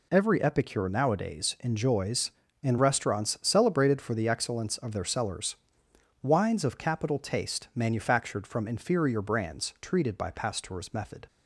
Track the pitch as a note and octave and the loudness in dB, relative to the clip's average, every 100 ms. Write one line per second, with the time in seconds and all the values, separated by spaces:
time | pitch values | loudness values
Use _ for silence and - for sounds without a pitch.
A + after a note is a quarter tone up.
0 | _ F#3 G#3+ F#3+ C#3+ D3 - A2+ F#2 G#2 | _ 4 4 4 4 2 0 -2 0 0
1 | C#3 G2 F#2 D#2 - - B2 A2 B2+ A2 | 2 0 -4 -4 -6 -4 -2 0 2 2
2 | F#2 A#2+ - _ _ _ C3+ A#2+ C3+ C3+ | 0 -2 -6 _ _ _ 0 6 6 4
3 | C3 G#2 G#2+ - - G3 A#3 D#3 C#3 C#3 | 0 0 -2 -4 2 4 4 4 4 2
4 | - A2+ A2 A2+ - A#2 G#2+ - A#2 G#2 | 0 -2 0 0 -2 -4 -4 -6 -6 -4
5 | F2 C3 A2 E2+ - - _ _ _ _ | -2 -2 -2 -4 -8 -8 _ _ _ _
6 | _ _ C3 D#3+ A3 A3 D3 - E3 D#3+ | _ _ 2 4 4 2 0 -2 -4 -2
7 | D#3 C#3+ - A#2 F#2 - - B2 A#2 A2+ | -2 -4 -2 -4 -2 -8 -6 -2 0 0
8 | - A#2+ - G#2 - A#2+ G#2+ A#2 - F3+ | 2 2 2 -8 -4 -6 -4 -6 -2 2
9 | D3+ A2 G2+ A2+ E2+ D2 - - - F#3 | 2 0 0 -2 -2 -8 -10 -10 -2 0
10 | C3 G2 F2 - A2 - - F#2 - A2 | 0 -2 -6 -4 -6 -6 -8 -10 -6 -6
11 | G2+ - - _ | -6 -12 -20 _